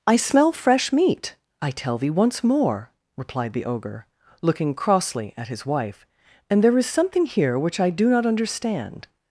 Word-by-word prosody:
"I 220 - +7
smell 280 +6 +4
fresh 260 -5 +2
meat, 335 +7 +1 0.3
I 145 -2 -2
tell 125 -3 -5
thee 140 +4 -2
once 225 - +1
more," 235 - +1 0.3
replied 125 -3 -6
the 120 - -5
Ogre, 115 -2 -8 0.3
looking 160 -3 0
crossly 185 - 0
at 120 0 -9
his 120 -2 -10
wife, 135 - -4 0.4
"and 205 +1 +4
there 235 +2 +6
is 255 0 +2
something 345 +5 +1
here 135 - 0
which 170 +5 -2
I 180 -1 +2
do 215 +7 +2
not 240 -1 +3
understand." 225 0 -3
180 Hz, 175 wpm, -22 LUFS, -, 0.4 s, I